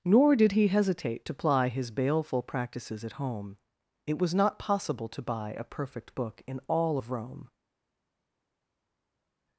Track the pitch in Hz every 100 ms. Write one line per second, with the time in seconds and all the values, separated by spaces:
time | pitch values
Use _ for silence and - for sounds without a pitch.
0 | 175 214 294 262 214 196 208 208 196 175
1 | 123 117 - 139 160 135 127 120 117 110
2 | 131 156 147 127 - 135 123 127 - 110
3 | 113 - 139 110 101 95 _ _ _ _
4 | - 151 175 185 202 - - 202 - 123
5 | 120 - 127 113 107 - - - 135 123
6 | - - 117 - - 127 - 165 165 143
7 | 113 123 120 90 - _ _ _ _ _
8 | _ _ _ _ _ _ _ _ _ _
9 | _ _ _ _ _